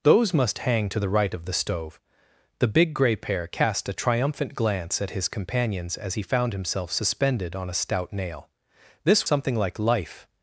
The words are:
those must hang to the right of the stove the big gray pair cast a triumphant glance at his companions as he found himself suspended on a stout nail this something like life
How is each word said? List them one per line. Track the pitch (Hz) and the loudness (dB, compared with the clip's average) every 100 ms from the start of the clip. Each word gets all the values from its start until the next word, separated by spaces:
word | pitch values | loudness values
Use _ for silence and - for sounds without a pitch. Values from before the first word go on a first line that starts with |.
those | 143 202 220 | 8 6 6
must | 151 123 - | 2 2 0
hang | - 117 104 | 0 0 0
to | 107 | -2
the | 98 | 0
right | 104 101 | 2 0
of | 87 | -2
the | 85 | -6
stove | 90 - 87 80 - _ _ _ _ _ _ | -4 -4 -4 -6 -14 _ _ _ _ _ _
the | 117 | 2
big | 127 170 | 4 2
gray | 143 131 107 | 2 2 2
pair | - 92 85 | -2 -4 -4
cast | - 117 104 - | 0 0 0 -4
a | |
triumphant | - - 117 139 - 139 | -2 0 2 0 -2 -6
glance | - 113 98 85 - | 0 0 0 -2 -4
at | 101 | -4
his | 101 - | -4 -4
companions | 110 92 123 120 95 87 - | -4 -2 0 0 -2 -4 -6
as | 101 | -4
he | 107 | -4
found | 98 123 123 | 0 0 0
himself | 98 92 95 90 | -2 -4 -4 -4
suspended | - 107 - 139 120 90 95 | -2 -2 0 0 0 -4 -4
on | 92 | -4
a | |
stout | 87 - 95 90 | -6 -2 -2 -2
nail | 101 92 76 - _ _ _ - _ | -4 -4 -6 -14 _ _ _ -20 _
this | 156 214 | 2 2
something | - 143 135 117 | 2 0 2 0
like | 95 - | 0 0
life | 110 117 80 - - _ | 2 2 -2 -12 -20 _